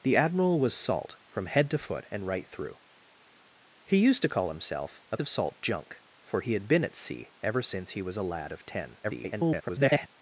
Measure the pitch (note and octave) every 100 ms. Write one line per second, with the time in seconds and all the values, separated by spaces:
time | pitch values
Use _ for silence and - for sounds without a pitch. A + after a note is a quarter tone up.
0 | C3+ A2 D#3+ F3+ F3+ E3 B2+ - - F2
1 | - - - - F#2 C#3+ D3 D3+ - C#2+
2 | - G#2 F#2+ F#2+ - - - - _ -
3 | _ _ - - - _ - - - G3
4 | A#3+ B3+ D3+ G#2+ F2+ D#2 - C#2+ D2 -
5 | _ - C#3+ - D#2+ - - F#2 - -
6 | - _ - G2+ A#2+ G#2+ G2+ D3+ - -
7 | - A#1+ - - G#2+ B2 A#2+ F#2+ F#2 G#2
8 | F#2 G2 F#2 E2 D2+ F2 - G2+ C2+ -
9 | G#2+ A#1+ - G#2+ E3 A2+ - A#2 C3+ D3
10 | - _